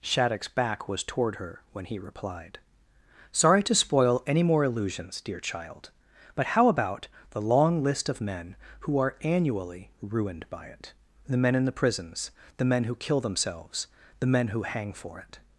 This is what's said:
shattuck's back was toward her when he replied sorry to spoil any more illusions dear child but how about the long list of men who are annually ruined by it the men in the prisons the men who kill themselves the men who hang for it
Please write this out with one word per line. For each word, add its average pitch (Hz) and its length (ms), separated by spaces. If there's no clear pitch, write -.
shattuck's 117 460
back 117 420
was 98 140
toward 113 320
her 87 260
when 95 120
he 104 140
replied 92 580
sorry 180 320
to 226 120
spoil 127 500
any 147 160
more 160 220
illusions 104 580
dear 92 180
child - 520
but - 140
how 240 220
about 107 380
the 107 120
long 143 420
list 139 260
of 127 140
men 92 340
who 143 160
are 131 240
annually 104 680
ruined 101 480
by 76 180
it - 260
the 127 100
men 127 180
in 131 100
the 127 80
prisons 95 580
the 127 80
men 123 200
who 120 100
kill 147 240
themselves 90 680
the 135 40
men 123 240
who 110 140
hang 104 300
for - 260
it - 200